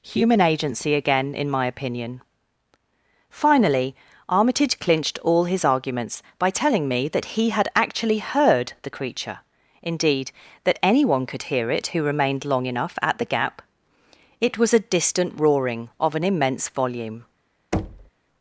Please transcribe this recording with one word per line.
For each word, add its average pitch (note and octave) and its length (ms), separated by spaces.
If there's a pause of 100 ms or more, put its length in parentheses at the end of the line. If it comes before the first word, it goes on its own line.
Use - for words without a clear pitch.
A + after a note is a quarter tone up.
Human A3+ 380
agency D3+ 540
again, C#3 400
in C#3+ 140
my C3 180
opinion. B2 540 (1080)
Finally, D#3 680 (320)
Armitage A#3+ 520
clinched D#3+ 400
all E3+ 240
his F3+ 200
arguments B2+ 600 (160)
by F#3 100
telling G3 380
me B2+ 220
that - 280
he A3+ 140
had G3+ 240
actually A3 420
heard G3 640
the - 80
Creature - 500 (440)
indeed, D3+ 480 (320)
that - 200
anyone F#3 420
could - 160
hear B2 300
it - 160
who D#3+ 160
remained C#3+ 420
long B2+ 220
enough B2+ 340
at D3 160
the A#2+ 80
Gap. B2+ 380 (760)
It A#3+ 160
was A3+ 200
a A3+ 40
distant F3+ 600
roaring B2+ 500 (100)
of D#3 140
an D#3+ 100
immense D3 460
volume. A#2 560 (1160)